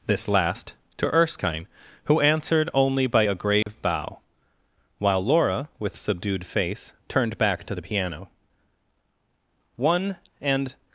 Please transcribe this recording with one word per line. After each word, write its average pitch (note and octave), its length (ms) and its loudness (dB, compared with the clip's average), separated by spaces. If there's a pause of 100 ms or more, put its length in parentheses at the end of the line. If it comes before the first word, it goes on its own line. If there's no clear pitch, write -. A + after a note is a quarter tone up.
This G2+ 200 0
last F#2 460 0 (240)
to - 160 0
Erskine, F2+ 540 0 (380)
who D#3 140 2
answered D#3 540 2
only C3+ 340 2
by A#2 160 4
a G2+ 120 2
grave G#2 480 0
bow, D#2+ 380 -4 (800)
while G2 260 2
Laura, B2+ 440 2 (100)
with G2+ 180 -4
subdued F#2+ 500 -4
face, - 480 -4 (140)
turned A#2 300 0
back G2+ 260 0
to G2 120 -6
the E2+ 80 -6
piano. F#2 480 -4 (1500)
One F3 420 0 (220)
and C#3 360 -2 (180)